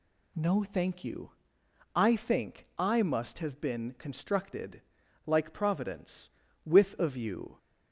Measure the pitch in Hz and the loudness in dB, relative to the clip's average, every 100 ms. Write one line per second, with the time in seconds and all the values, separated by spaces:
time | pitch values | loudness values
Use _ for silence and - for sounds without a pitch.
0 | _ _ _ 165 160 196 196 196 185 180 | _ _ _ -2 2 2 0 0 0 -2
1 | 123 - - _ _ _ _ _ - 165 | -8 -8 -10 _ _ _ _ _ -4 4
2 | 208 233 - 180 104 - - - 190 233 | 4 4 2 0 0 -12 -14 -4 0 2
3 | 190 123 120 - 156 131 147 120 117 131 | 2 0 -4 -6 -8 -4 -4 -4 -6 -8
4 | 143 - - 196 185 101 95 - _ _ | -10 -10 -2 -2 -2 -10 -10 -14 _ _
5 | _ _ - 156 156 - 208 165 104 80 | _ _ 0 0 0 -2 -2 0 -4 -8
6 | - - - _ _ _ - 175 196 - | -10 -14 -14 _ _ _ 6 6 6 -2
7 | 165 127 110 90 - - _ _ _ | -2 -2 -6 -6 -10 -16 _ _ _